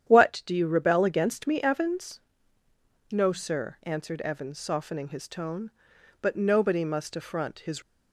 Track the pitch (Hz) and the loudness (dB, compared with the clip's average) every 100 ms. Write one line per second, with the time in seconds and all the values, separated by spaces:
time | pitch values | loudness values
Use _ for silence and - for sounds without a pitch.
0 | _ 233 - - - 180 165 165 160 170 | _ 8 8 2 -4 -2 2 2 4 4
1 | 196 160 185 - - 302 269 277 330 359 | 2 2 -2 -2 -4 0 0 0 -2 -4
2 | - - _ _ _ _ _ _ _ _ | -8 -18 _ _ _ _ _ _ _ _
3 | _ 202 190 185 - 151 117 - 170 156 | _ 0 0 0 -4 -4 -4 -10 -6 -6
4 | - 160 - 147 135 147 - 156 - 160 | -6 -6 -6 -6 -10 -10 -6 -6 -4 -8
5 | 139 135 - - 160 175 220 _ _ _ | -8 -10 -12 -8 -8 -8 -10 _ _ _
6 | - _ 202 - 202 214 202 175 156 151 | -20 _ -4 0 2 4 4 0 0 -4
7 | - 165 - 170 147 - - 147 - _ | -6 -12 -8 -6 -6 -8 -10 -10 -12 _
8 | _ | _